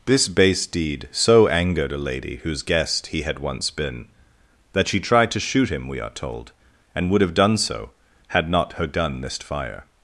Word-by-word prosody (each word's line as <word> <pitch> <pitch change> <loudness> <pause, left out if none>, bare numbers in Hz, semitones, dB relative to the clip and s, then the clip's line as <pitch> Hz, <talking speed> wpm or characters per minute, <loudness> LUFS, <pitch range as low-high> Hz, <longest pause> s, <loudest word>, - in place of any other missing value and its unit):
This 135 0 +5
base 95 0 +4
deed 75 -8 -5
so 115 -1 +7
angered 85 -4 0
a 70 - -5
lady 65 -2 -6
whose 75 -5 -6
guest - - 0
he - - -4
had - - -5
once 70 -2 -3
been, 70 -6 -7 0.7
that 95 -2 +1
she 100 - +1
tried 115 +5 +4
to 105 - -2
shoot 130 +3 +1
him, 65 0 -6
we 65 - -7
are - - -8
told, - - -10 0.4
and 90 +1 -1
would 105 +1 +3
have 90 -4 +2
done 100 +3 +4
so, 110 +1 -2 0.4
had 85 -2 0
not 85 -1 0
her - - -3
gun 70 -6 -3
missed 65 0 -7
fire. 70 -3 -8
85 Hz, 195 wpm, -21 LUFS, 70-100 Hz, 0.7 s, so